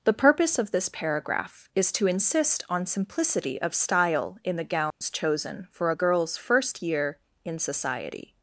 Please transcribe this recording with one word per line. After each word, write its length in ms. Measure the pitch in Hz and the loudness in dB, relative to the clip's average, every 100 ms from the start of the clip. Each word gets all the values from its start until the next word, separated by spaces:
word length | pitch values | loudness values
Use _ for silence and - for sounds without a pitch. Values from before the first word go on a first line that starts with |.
The 100 | - | 0
purpose 440 | 220 269 302 330 - | 6 6 6 2 0
of 140 | 208 | 0
this 180 | 180 - | -2 -2
paragraph 800 | - 160 151 - - - - - | -4 -2 -2 -2 -4 -4 -14 -4
is 160 | - 190 | -2 0
to 160 | - 196 | 2 2
insist 560 | 185 - - 302 - - | 2 0 0 0 -2 -2
on 180 | 180 180 | -4 -2
simplicity 720 | 202 196 - 330 185 143 - | -4 -2 -2 0 0 -2 -2
of 140 | 170 | -2
style 640 | - - 185 175 151 92 185 | -2 2 2 4 2 -2 -6
in 120 | - | -4
the 80 | 170 | -4
gowns 480 | 156 165 156 - - | -2 -2 -2 -4 -8
chosen 560 | - 160 151 - 143 185 | -2 0 0 -4 -10 -14
for 220 | - 170 | -2 -2
a 80 | 165 | 2
girl's 400 | 180 175 160 - | 2 2 0 -6
first 440 | - 247 262 - | 2 2 2 -6
year 380 | 170 151 143 143 _ _ | -2 0 -2 -6 _ _
in 160 | 175 160 | -10 -6
society. 760 | - 139 139 123 76 - 50 _ | -4 -4 -4 -4 -6 -10 -14 _